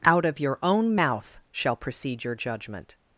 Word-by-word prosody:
Out 170 Hz, +1 st, +7 dB
of 155 Hz, -2 st, 0 dB
your 140 Hz, -2 st, 0 dB
own 215 Hz, +5 st, +4 dB
mouth 165 Hz, -, 0 dB
shall -, -, +1 dB
proceed 125 Hz, -4 st, -2 dB
your 120 Hz, 0 st, -4 dB
judgment. 110 Hz, -5 st, -7 dB
140 Hz, 170 wpm, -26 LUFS, 115-175 Hz, -, Out